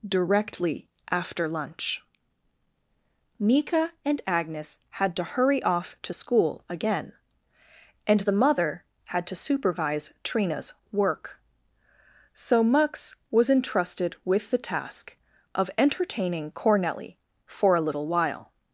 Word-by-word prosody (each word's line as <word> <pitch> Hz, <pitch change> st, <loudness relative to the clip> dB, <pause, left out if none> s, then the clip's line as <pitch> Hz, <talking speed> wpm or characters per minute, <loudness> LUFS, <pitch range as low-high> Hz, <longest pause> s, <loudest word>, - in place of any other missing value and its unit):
Directly 185 Hz, -3 st, 0 dB, 0.2 s
after 175 Hz, -1 st, -1 dB
lunch 155 Hz, 0 st, -3 dB, 1.4 s
Nika 295 Hz, -, +3 dB
and 290 Hz, -1 st, 0 dB
Agnes 160 Hz, -4 st, -2 dB
had 195 Hz, -3 st, -1 dB
to 180 Hz, -, -1 dB
hurry 260 Hz, +9 st, +2 dB
off 175 Hz, 0 st, 0 dB
to 180 Hz, -, -5 dB
school 175 Hz, -3 st, +1 dB
again 195 Hz, +5 st, -2 dB, 1.0 s
and 210 Hz, -1 st, +6 dB
the 200 Hz, 0 st, +1 dB
mother 200 Hz, -, +2 dB, 0.3 s
had 175 Hz, 0 st, -2 dB
to 185 Hz, -, -2 dB
supervise 160 Hz, -, 0 dB
Trina's 200 Hz, -9 st, -1 dB, 0.2 s
work, 200 Hz, -2 st, -1 dB, 0.9 s
so 235 Hz, -3 st, +3 dB
Mux 295 Hz, +6 st, +3 dB
was 235 Hz, +4 st, +5 dB
entrusted 180 Hz, -8 st, +1 dB
with 205 Hz, +3 st, +1 dB
the 250 Hz, -, +2 dB
task -, -, -4 dB, 0.4 s
of 190 Hz, 0 st, 0 dB
entertaining 190 Hz, -, +1 dB
Cornelli 200 Hz, -3 st, 0 dB, 0.3 s
for 195 Hz, -4 st, +3 dB
a 170 Hz, -, +2 dB
little 150 Hz, -1 st, -3 dB
while. 170 Hz, 0 st, -1 dB
190 Hz, 110 wpm, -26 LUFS, 170-235 Hz, 1.4 s, and